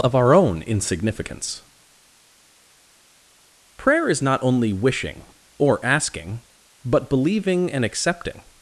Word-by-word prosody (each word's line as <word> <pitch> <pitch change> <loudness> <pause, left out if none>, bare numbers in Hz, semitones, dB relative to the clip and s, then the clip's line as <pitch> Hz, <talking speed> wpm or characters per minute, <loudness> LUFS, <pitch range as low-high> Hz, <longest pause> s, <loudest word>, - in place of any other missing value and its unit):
of 130 0 +1
our 125 +1 +6
own 140 - +5
insignificance. 110 +1 -4 2.1
Prayer 310 +4 +2
is 145 - +1
not 135 0 +1
only 125 -4 +1
wishing, 130 +7 -2 0.3
or - - +2
asking, 100 +8 -1 0.4
but 120 - 0
believing 180 +5 0
and 135 -4 -2
accepting. 170 - -3
130 Hz, 105 wpm, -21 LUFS, 110-170 Hz, 2.1 s, our